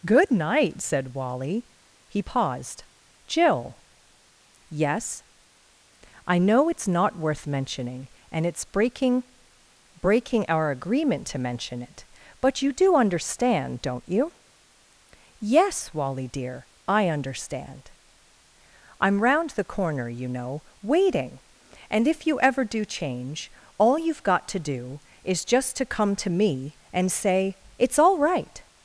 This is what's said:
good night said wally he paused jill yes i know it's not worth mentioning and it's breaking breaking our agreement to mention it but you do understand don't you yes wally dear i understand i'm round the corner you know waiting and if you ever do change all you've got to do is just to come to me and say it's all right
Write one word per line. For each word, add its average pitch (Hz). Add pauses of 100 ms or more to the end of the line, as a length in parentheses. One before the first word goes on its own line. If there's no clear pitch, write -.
good 254
night 196
said 131
wally 131 (400)
he 202
paused 135 (420)
jill 202 (880)
yes 151 (1000)
i 175
know 226
it's -
not 180
worth 151
mentioning 135 (220)
and 160
it's -
breaking 247 (760)
breaking 214
our 160
agreement 170
to -
mention 123
it - (340)
but 269
you 277
do 370
understand 175
don't 123
you 240 (1040)
yes 302
wally 135
dear 127 (200)
i 196
understand 135 (1120)
i'm 202
round 294
the 202
corner 151
you 120
know 123 (220)
waiting 214 (500)
and 226
if 311
you 311
ever 262
do 214
change 131 (280)
all 240
you've 320
got 180
to 185
do 135 (240)
is 185
just 254
to 262
come 208
to -
me 165 (160)
and -
say 190 (220)
it's -
all 349
right 294 (240)